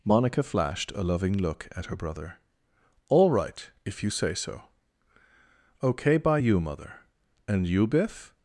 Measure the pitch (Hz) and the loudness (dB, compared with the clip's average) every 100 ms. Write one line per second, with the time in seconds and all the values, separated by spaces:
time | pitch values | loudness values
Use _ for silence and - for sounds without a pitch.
0 | 104 110 127 147 135 101 76 82 - - | 4 4 4 0 -2 -2 -2 -4 -8 -4
1 | 87 87 95 98 87 76 - - 87 - | -2 0 0 0 -2 -4 -12 -12 -10 -8
2 | 85 78 80 - _ _ _ _ _ _ | -8 -8 -12 -16 _ _ _ _ _ _
3 | _ 151 190 117 71 - - _ - - | _ 4 6 4 0 -10 -20 _ -12 -6
4 | 104 - - 90 - 55 - _ _ _ | -6 -2 -4 -4 -8 -12 -18 _ _ _
5 | _ _ _ _ _ _ _ _ 131 123 | _ _ _ _ _ _ _ _ -2 0
6 | 143 156 160 151 120 98 78 73 - - | 2 2 2 2 4 2 0 -8 -12 -18
7 | _ _ _ _ - 101 87 92 113 147 | _ _ _ _ -2 0 2 2 4 2
8 | 220 - - _ | 0 -6 -20 _